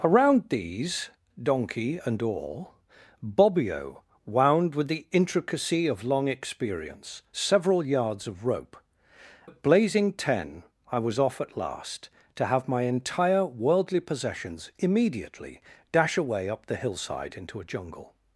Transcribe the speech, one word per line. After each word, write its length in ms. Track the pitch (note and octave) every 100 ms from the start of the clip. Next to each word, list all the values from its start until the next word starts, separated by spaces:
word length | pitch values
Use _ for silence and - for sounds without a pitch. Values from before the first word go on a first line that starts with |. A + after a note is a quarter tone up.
Around 460 | E3 G#3+ C#4 C4+ -
these, 640 | A#2+ E2+ F#2+ E3+ - - _ _ -
donkey 580 | B2 C3 A2 A#2+ A#2 E3
and 180 | B2+ A2
all, 500 | A2+ F2+ C#2+ G#2+ F#3 _ _ - - _
Bobbio 760 | A2 G2+ G3+ F3+ A2 D2 C#2 C2 _ _
wound 480 | - A2 C#3 D#3 F3
with 140 | D3 D3
the 180 | D#3+ -
intricacy 720 | F3+ F3+ F3+ - D3+ - E3+
of 180 | E3 G2
long 240 | A#2+ C3+ C#3
experience 960 | C3 - - A2+ F2 D2+ C#2+ - - _
several 540 | - - G3 E3+ F3+
yards 400 | C#3 C3+ A2+ G2+
of 180 | - F2+
rope, 340 | A#2 F#2 B1+ - _ _ _ - - -
at 180 | - -
blazing 520 | C#3 F3+ A3 G#3 G3+
ten 500 | F#3+ D3 A2 D2+ D2 - _ -
I 80 | B2
was 220 | A2+ A2
off 200 | C3+ -
at 160 | - -
last, 520 | D#2+ - - - - _ _
to 120 | - G#2+
have 200 | B2+ C3
my 160 | B2
entire 640 | B2 B2 - - F3+ F#3+ F3+
worldly 540 | B2 B2 F3+ F#3 F3+
possessions 720 | - C#3 A#2+ F2+ F#2 E2 - _
immediately 800 | F#3 G#3 A#3 A#2 D2 - - - - - _
dash 240 | E3 D#3+ -
away 340 | C#3 G#2 F#2+
up 160 | A2+ -
the 160 | A2
hillside 540 | B2+ F2+ - C2+ C#2+ -
into 240 | F2+ G#2+
a 40 |
jungle. 520 | - A#2 F2 D2 - _ _